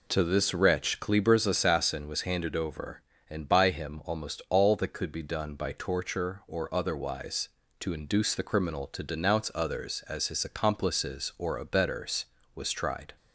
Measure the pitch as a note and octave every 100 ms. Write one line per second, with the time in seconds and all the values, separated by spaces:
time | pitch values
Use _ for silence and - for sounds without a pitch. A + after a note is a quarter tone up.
0 | _ - E2+ G2 - F2+ F#2 D2+ - -
1 | - G#2 G2+ A2+ G#2 F2+ F#2 E2 - D2+
2 | D2 D2+ F#2 F2+ E2+ E2 D#2+ C#2+ - -
3 | _ _ _ D#2 D2 F#2 F#2+ D#2 D2 D2+
4 | - E2 D2 - - F#2 G2+ G#2 F#2+ -
5 | F2 D#2+ D2 D#2+ D2+ D2 C#2+ - - F2+
6 | - F#2+ F2+ G2 - E2+ D#2+ F2+ F2+ D2+
7 | C#2 C2+ - - - _ _ _ - D#2+
8 | D2+ G#2 G#2 - - G#2 F2 D2+ C2+ -
9 | D2 D#2+ F2+ G#2+ - - D#2 C2+ - -
10 | - D#2 - - - - G#2+ G#2 A#2 -
11 | C#2 C2+ - - E2+ B1+ D2+ F#2+ E2+ B1
12 | - - - _ _ - - - D2+ C2+
13 | - - _